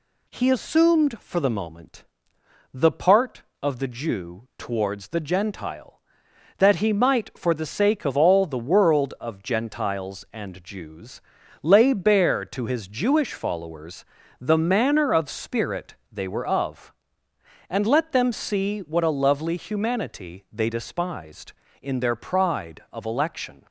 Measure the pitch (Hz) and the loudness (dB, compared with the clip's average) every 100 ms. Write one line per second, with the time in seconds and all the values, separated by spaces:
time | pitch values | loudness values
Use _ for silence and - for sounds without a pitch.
0 | _ _ _ - 254 262 - 320 339 330 | _ _ _ -2 2 2 2 4 6 6
1 | 294 220 _ 175 135 107 85 82 82 - | 2 -2 _ 0 0 0 -4 -10 -18 -20
2 | _ _ _ _ _ _ _ 131 156 - | _ _ _ _ _ _ _ 0 0 2
3 | - 214 254 - _ _ 143 123 131 120 | 6 6 4 -10 _ _ -4 -2 -6 -4
4 | 156 107 87 90 123 - - 117 101 104 | -4 -4 -6 -12 -18 -18 -4 0 0 -2
5 | - 165 147 180 214 - 98 76 - _ | -6 -6 -2 -2 -2 -4 -8 -8 -16 _
6 | _ _ _ _ _ _ 196 175 214 208 | _ _ _ _ _ _ 4 4 2 2
7 | 254 262 - - 175 151 156 - 202 214 | 2 2 -2 -4 -2 0 -4 2 2 2
8 | 147 131 165 196 185 127 120 196 180 151 | -2 4 4 4 2 -4 2 4 6 4
9 | 139 - 117 98 - 113 113 - 104 98 | 0 -6 -10 -10 -2 -2 -2 -4 -2 -2
10 | 95 98 - 110 101 90 85 98 80 80 | -6 -10 -14 -10 -10 -10 -12 -12 -12 -14
11 | 117 - _ _ _ - 151 202 262 214 | -18 -20 _ _ _ -8 4 6 6 2
12 | 214 208 170 113 95 - 113 123 95 107 | 2 4 2 0 -4 -6 -4 -4 -6 -4
13 | 208 311 277 - 104 85 82 78 80 - | 0 0 0 -4 -4 -4 -8 -12 -14 -16
14 | - _ _ _ 127 160 165 196 262 294 | -20 _ _ _ 2 2 4 2 2 2
15 | 294 170 147 - - 247 135 95 - - | 2 0 -2 -12 -6 -2 -2 -4 -8 -20
16 | _ 101 95 107 139 185 87 78 - _ | _ -6 -4 -4 -2 -2 -2 -8 -20 _
17 | _ _ _ _ _ _ _ 196 208 294 | _ _ _ _ _ _ _ -2 2 2
18 | 320 254 247 - - 202 196 208 156 165 | 2 0 0 -2 -4 -2 -2 -4 -2 0
19 | 165 139 139 143 160 170 - 208 220 247 | 0 2 2 2 0 -4 -4 -4 -2 -2
20 | 135 - 90 90 _ 107 113 117 - - | -6 -10 -12 -12 _ -2 -2 -2 -6 -4
21 | 180 123 160 - - _ _ _ 139 131 | -4 -6 -12 -18 -20 _ _ _ -6 0
22 | 120 120 - 185 185 123 82 78 - 113 | 0 -2 -2 0 2 0 -6 -14 -12 -8
23 | 107 120 160 - - 143 _ | -4 -2 -2 -4 -14 -16 _